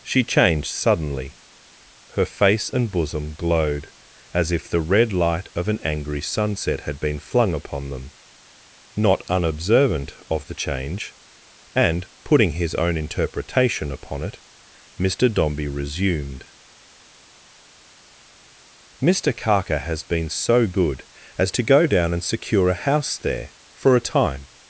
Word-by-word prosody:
She 130 - +2
changed 80 -9 +3
suddenly. 70 -5 -1 0.8
Her - - +2
face 105 +2 +2
and 120 -4 0
bosom 75 -3 -3
glowed 80 -3 -1 0.4
as 85 -1 0
if 85 - -2
the 85 - +1
red 105 +7 +3
light 85 0 0
of 90 +4 -2
an 105 0 0
angry 75 -1 -3
sunset 105 +2 -2
had 75 -1 -7
been 75 -1 -2
flung 115 - +1
upon 70 -2 -6
them. 65 +1 -10 0.8
Not 105 -3 +2
unobservant 85 - +2 0.2
of 80 -2 -2
the - - -9
change, 70 +8 -5 0.6
and 85 +2 +2 0.2
putting - - +4
his 85 +1 -3
own 85 +1 +1
interpretation 80 - -1
upon 70 - -8
it, - - -8 0.6
Mister 95 +7 +2
Dombey 75 -9 -1
resumed: 70 -1 -3 2.6
"Mister 155 -3 +3
Carker 95 -10 +1
has 80 +1 -5
been 80 -2 -2
so 120 +7 +3
good 90 -7 -1 0.3
as 95 0 +2
to 125 - 0
go 140 +7 +6
down 85 - +2
and 85 - -3
secure 100 -5 +1
a 90 -1 -2
house 145 0 +1
there, - - -4 0.2
for 130 -2 +4
a 120 - +2
time. 70 0 0
85 Hz, 135 wpm, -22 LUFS, 75-105 Hz, 2.6 s, go